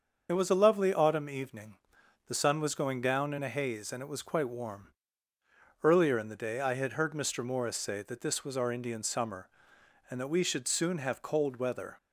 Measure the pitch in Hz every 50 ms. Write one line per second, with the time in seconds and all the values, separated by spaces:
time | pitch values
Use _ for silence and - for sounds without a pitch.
0 | _ _ _ _ _ - 175 185 190 180 196 185 208 214 214 202 196 185 - 180
1 | 156 156 156 156 147 143 139 135 135 123 - 107 104 110 104 _ _ _ _ _
2 | _ _ _ _ _ - 120 - - 147 143 156 151 147 - - 151 135 131 123
3 | 120 127 131 135 143 147 147 143 139 127 110 143 139 131 113 107 104 - 131 123
4 | 135 151 147 131 - - - 165 143 120 120 120 120 110 101 101 101 - _ _
5 | _ _ _ _ _ _ _ _ _ _ _ _ - _ _ _ - 156 170 185
6 | 170 147 127 113 107 110 110 - 117 110 110 127 139 131 127 131 135 131 - 147
7 | 160 151 147 151 135 - - - 120 123 131 127 123 113 101 - - - 101 101
8 | 101 - 123 - - 156 139 - - 147 131 131 123 120 120 123 120 120 117 110
9 | 107 - - 131 117 113 98 92 92 _ _ _ - - - - - _ _ _
10 | _ - 127 127 131 139 160 180 175 - - 147 123 - - - 170 170 185 160
11 | 131 135 117 - - - - 156 147 139 127 117 127 127 120 - 95 95 - -
12 | _ _